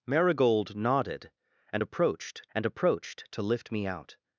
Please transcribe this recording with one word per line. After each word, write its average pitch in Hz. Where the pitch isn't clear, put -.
Marigold 127
nodded 107
and 110
approached -
and 110
approached -
to 113
lift 110
me 104
out. 87